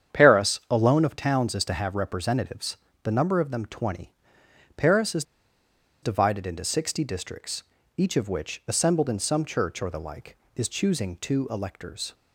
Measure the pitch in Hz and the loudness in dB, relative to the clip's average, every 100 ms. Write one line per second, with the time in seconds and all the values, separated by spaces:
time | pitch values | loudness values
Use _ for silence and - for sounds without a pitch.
0 | _ - 147 101 101 - _ 120 117 151 | _ 8 10 10 4 -4 _ 4 6 6
1 | 156 - 143 135 117 101 - 90 101 101 | 2 0 0 2 0 -2 -4 -2 -2 -2
2 | 98 - 117 123 92 - - - _ _ | -4 -4 -2 -2 -2 -8 -10 -12 _ _
3 | - 110 170 185 143 120 104 - 113 - | -2 0 2 0 0 -4 -8 -4 -4 -4
4 | - _ _ _ _ _ _ - 147 208 | -12 _ _ _ _ _ _ 0 2 2
5 | 214 165 - _ _ _ _ _ _ _ | 0 -4 -6 _ _ _ _ _ _ _
6 | - 107 101 101 92 85 - - 160 - | -4 2 2 2 -6 -6 -4 -4 -4 -4
7 | 139 92 - - - - _ _ _ - | -4 -6 -8 -12 -10 -12 _ _ _ -4
8 | 185 143 101 87 - - - - 165 170 | 0 0 -2 -4 -6 -12 -4 0 2 2
9 | 143 104 - 151 151 - 90 - 92 78 | 0 -2 -2 -2 -2 -2 -2 -4 -6 -6
10 | 78 67 - _ _ - 117 - 202 175 | -10 -14 -18 _ _ -6 -6 -2 0 0
11 | 95 87 - 139 131 107 95 _ 87 92 | -4 -6 -4 -4 -2 -6 -6 _ -16 -10
12 | - - _ | -12 -12 _